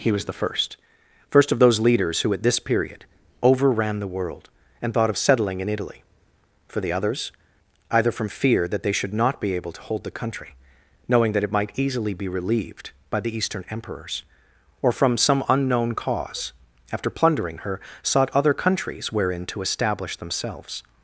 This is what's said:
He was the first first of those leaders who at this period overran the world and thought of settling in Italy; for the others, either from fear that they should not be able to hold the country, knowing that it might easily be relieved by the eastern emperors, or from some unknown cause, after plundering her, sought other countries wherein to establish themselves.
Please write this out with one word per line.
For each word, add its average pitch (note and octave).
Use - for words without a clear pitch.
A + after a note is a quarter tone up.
He A2+
was G2+
the -
first -
first C#3+
of B2
those A#2+
leaders G#2+
who G#2
at F#2+
this A#2+
period -
overran B2
the G2
world F2+
and A2+
thought A2+
of G2+
settling G#2
in F#2+
Italy; G#2
for -
the F#2
others, G#2
either A2+
from A2
fear G2+
that F#2+
they G2+
should G2
not A#2
be G2+
able F2
to -
hold G#2+
the -
country, A2+
knowing A#2
that G2+
it G2+
might G#2
easily B2+
be F#2+
relieved F#2
by G#2+
the G#2
eastern G#2+
emperors, F2+
or B2
from B2
some C#3
unknown B2+
cause, -
after A2+
plundering G#2
her, F#2+
sought -
other C#3+
countries D#3+
wherein F#2
to -
establish G2
themselves. -